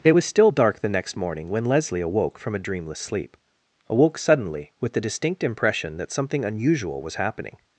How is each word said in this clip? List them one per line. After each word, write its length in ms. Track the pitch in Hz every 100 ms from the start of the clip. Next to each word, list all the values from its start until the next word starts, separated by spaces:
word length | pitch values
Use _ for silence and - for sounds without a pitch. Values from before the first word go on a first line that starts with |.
It 100 | 160
was 140 | 175
still 260 | - - 214
dark 320 | 143 113 -
the 80 | 107
next 280 | 98 - 104
morning 320 | 90 80 82
when 160 | 107
Leslie 360 | 120 139 151 90
awoke 380 | 85 104 80 -
from 160 | 120
a 40 | 101
dreamless 400 | 92 92 80 76
sleep 380 | - 101 - _ _ _ _ _ _
awoke 300 | 113 160 -
suddenly, 540 | - 151 95 76 73 _
with 120 | 120
the 80 | 117
distinct 440 | 107 - 156 185
impression 540 | 135 110 110 - 80 78
that 120 | 85
something 340 | - 139 147
unusual 580 | 107 107 127 160 92 69
was 140 | 78 -
happening. 400 | 98 - 58 - _